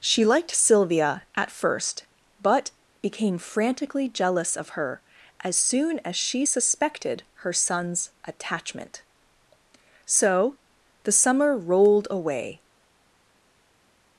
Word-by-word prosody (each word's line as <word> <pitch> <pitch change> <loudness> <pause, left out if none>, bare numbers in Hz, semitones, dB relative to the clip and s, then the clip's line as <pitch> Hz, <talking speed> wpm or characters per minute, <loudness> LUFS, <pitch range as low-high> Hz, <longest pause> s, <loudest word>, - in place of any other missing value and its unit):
She 225 - +4
liked 305 +9 +2
Sylvia 170 - +3
at - - -2
first, - - -3 0.3
but - - +1 0.3
became 205 -2 -3
frantically 255 - -3
jealous 180 -7 -1
of - - -10
her - - -7 0.4
as 180 -1 -3
soon 290 - +2
as 175 - -9
she 255 +6 -1
suspected 295 - 0 0.2
her 180 - -4
son's 175 0 -1
attachment. - - -10 1.0
So 215 +5 +3 0.4
the 210 - -3
summer 265 +5 +5
rolled 200 +2 +4
away. 165 -7 -6
210 Hz, 100 wpm, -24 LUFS, 180-260 Hz, 1.0 s, summer